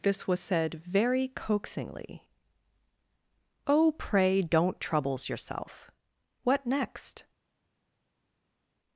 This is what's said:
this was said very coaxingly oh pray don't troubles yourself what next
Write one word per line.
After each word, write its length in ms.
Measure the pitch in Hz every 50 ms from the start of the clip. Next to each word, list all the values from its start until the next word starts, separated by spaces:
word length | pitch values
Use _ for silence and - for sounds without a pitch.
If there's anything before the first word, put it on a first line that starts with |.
| -
this 240 | 196 196 - -
was 120 | - 180
said 380 | 180 - - 190 165 160 160 165
very 540 | 156 165 180 180 196 226 247 254 262 262 262
coaxingly 1000 | _ - - - 214 208 - - - - 120 67 67 - - - - - _ _ _ _ _ _ _ _ _ _ _ _ _ _ _ _ _ _ _ _ _ _ _ _ _ _ _ _ _
oh 260 | - 285 311 320 320 311
pray 440 | - - - - 196 185 185 190 196
don't 380 | 180 156 - 160 170 180 - _
troubles 500 | - - - 151 135 139 135 123 - -
yourself 640 | 123 - - - - - - - - - - - _ _ _ _ _ _ _ _ _ _ _
what 220 | 240 277 277 _
next 600 | 240 262 294 247 - _ - - - - - - _ _ _ _ _ _ _ _ _ _ _ _ _ _ _ _ _ _ _ _ _ _ _ _ _ _ _ _ _ _ _ _ _ _